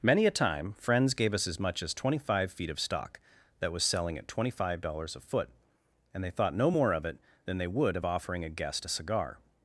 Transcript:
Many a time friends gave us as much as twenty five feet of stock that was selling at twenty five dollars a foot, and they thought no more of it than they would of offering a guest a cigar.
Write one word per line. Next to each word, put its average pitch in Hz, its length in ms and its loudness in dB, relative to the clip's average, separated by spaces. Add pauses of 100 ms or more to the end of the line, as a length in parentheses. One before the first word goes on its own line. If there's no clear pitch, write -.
Many 156 220 6
a 208 60 6
time 87 420 0
friends 127 400 4
gave 110 180 2
us 101 140 0
as 87 140 -4
much 92 240 -2
as 80 100 -4
twenty 139 240 0
five 98 340 0
feet 80 200 -6
of 73 80 -6
stock - 400 -4 (400)
that 87 120 -2
was 87 120 -2
selling 85 340 0
at - 100 -10
twenty 123 220 -2
five 87 320 -2
dollars 80 340 -4
a - 40 -12
foot, - 300 -2 (640)
and 95 120 -4
they 90 80 -2
thought 92 240 0
no 131 160 4
more 139 240 4
of 78 100 0
it 80 140 -6 (280)
than 92 120 -2
they 90 100 0
would 101 300 2
of 87 80 -2
offering 87 400 -2
a 80 60 -6
guest 80 340 -6
a 87 60 -10
cigar. 82 500 -4 (240)